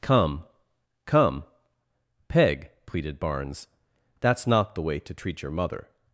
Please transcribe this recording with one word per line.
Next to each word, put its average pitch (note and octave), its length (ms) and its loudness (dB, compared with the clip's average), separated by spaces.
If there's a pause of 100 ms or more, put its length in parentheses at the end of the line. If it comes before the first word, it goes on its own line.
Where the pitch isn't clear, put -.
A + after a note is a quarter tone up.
Come, E2 420 2 (600)
come. G2 380 2 (840)
Peg," F#2+ 420 2 (160)
pleaded D2+ 340 -6
Barnes," C#2 460 -6 (540)
that's B2 260 0
not A2 280 2
the F#2 60 -6
way D#2 180 -2
to - 140 -12
treat E2+ 300 -8
your C#2+ 100 -8
mother. E2 380 -6 (240)